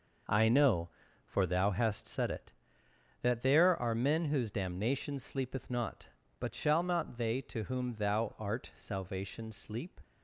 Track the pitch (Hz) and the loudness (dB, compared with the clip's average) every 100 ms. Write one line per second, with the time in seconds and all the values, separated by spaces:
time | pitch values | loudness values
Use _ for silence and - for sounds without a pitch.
0 | _ _ - 104 110 131 143 87 85 _ | _ _ 0 2 4 6 4 2 -2 _
1 | - _ _ - 90 90 101 92 117 104 | -20 _ _ 0 2 2 2 2 0 0
2 | - - 117 80 - _ _ _ _ _ | -6 -4 -2 -4 -8 _ _ _ _ _
3 | _ _ 123 117 131 147 180 175 120 113 | _ _ -2 0 4 4 4 2 0 2
4 | 131 156 156 147 113 107 92 90 110 135 | 2 2 0 0 0 -2 -2 0 0 0
5 | - 139 - 135 127 131 - 123 104 - | -2 -6 -4 -4 -2 -4 -4 -2 -2 -6
6 | - _ _ _ 123 - 151 156 180 175 | -20 _ _ _ -6 -2 2 2 2 -2
7 | 139 120 113 123 - 120 95 127 123 110 | -2 -2 0 0 -2 -4 -2 -2 -2 0
8 | 104 104 113 - 104 123 - - - 98 | 2 2 0 -4 -2 -2 -4 -12 -4 -4
9 | 92 95 98 - 113 - - 110 170 - | -2 -4 -4 -6 -8 -8 -6 -6 -6 -12
10 | - _ | -20 _